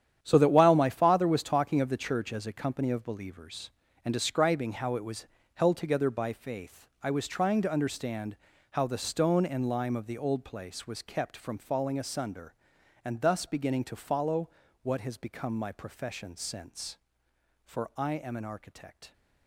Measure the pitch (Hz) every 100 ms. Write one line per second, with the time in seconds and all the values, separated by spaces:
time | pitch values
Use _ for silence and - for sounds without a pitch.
0 | _ _ - 151 143 147 170 160 135 -
1 | 170 180 180 156 - 143 143 151 131 127
2 | - 127 110 110 107 - 139 127 131 120
3 | 117 104 95 85 78 - - _ _ _
4 | 120 120 - - 160 160 117 101 127 123
5 | 107 110 - _ _ - 175 170 156 143
6 | 139 120 113 113 135 110 87 - - _
7 | 139 143 - - 185 214 180 151 139 -
8 | 123 110 104 101 _ _ _ - 131 123
9 | - - 160 175 180 131 123 120 123 120
10 | 107 120 143 135 - 110 92 - - 110
11 | - - 123 - - 110 - 135 135 139
12 | 131 - 117 90 82 _ _ _ _ _
13 | 123 117 156 180 - 147 139 131 123 -
14 | - 143 151 160 165 _ _ _ 127 131
15 | 123 117 117 - 127 113 104 - 107 -
16 | 123 - 95 85 - 104 82 - - -
17 | _ _ _ _ _ _ _ 127 113 -
18 | 143 151 139 117 107 104 - - 95 _
19 | - _ _ _